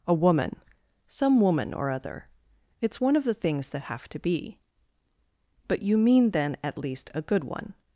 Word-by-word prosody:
"A 175 - +5
woman. 170 0 +3 0.5
Some 275 -2 +3
woman 180 -9 +2
or 140 -1 -3
other. 130 +1 -8 0.5
It's 225 +1 -3
one 265 +3 +4
of 305 - +2
the 230 -4 0
things 150 -9 -2
that 145 -1 -7
have 120 -2 -10
to 150 - -9
be." 175 +5 -3 1.1
"But - - -1
you 205 +2 +2
mean 235 +1 +6
then 145 -5 -1
at 145 0 -5
least 135 -2 -7
a 155 - -4
good 195 +5 0
one." 210 -3 -9
175 Hz, 180 wpm, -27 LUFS, 145-225 Hz, 1.1 s, mean